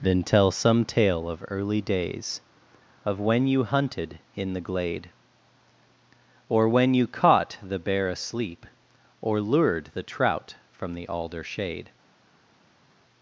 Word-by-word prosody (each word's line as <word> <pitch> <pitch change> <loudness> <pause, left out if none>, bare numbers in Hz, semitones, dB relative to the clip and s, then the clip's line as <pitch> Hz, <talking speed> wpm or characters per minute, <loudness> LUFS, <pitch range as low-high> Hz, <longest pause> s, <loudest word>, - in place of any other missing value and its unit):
Then 90 -1 +3
tell 100 0 +6
some 115 +5 +4
tale 95 -7 +1
of 85 -1 -8
early 100 +2 -2
days 95 -4 -3 0.6
Of 100 -1 -2
when 115 +5 +3
you 135 -1 +3
hunted 125 - -2 0.2
in 95 -1 -4
the 90 - -5
glade, 90 -1 -4 1.4
Or 110 0 +4
when 125 +3 +5
you 125 -1 +5
caught - - +4
the 95 0 -5
bear 95 +1 -1
asleep, 95 0 -6 0.6
Or 110 -1 0
lured 105 - +2
the - - -6
trout - - -1 0.2
from 85 -2 -8
the 85 0 -10
alder 85 -1 -6
shade. - - -7
100 Hz, 130 wpm, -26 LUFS, 90-115 Hz, 1.4 s, tell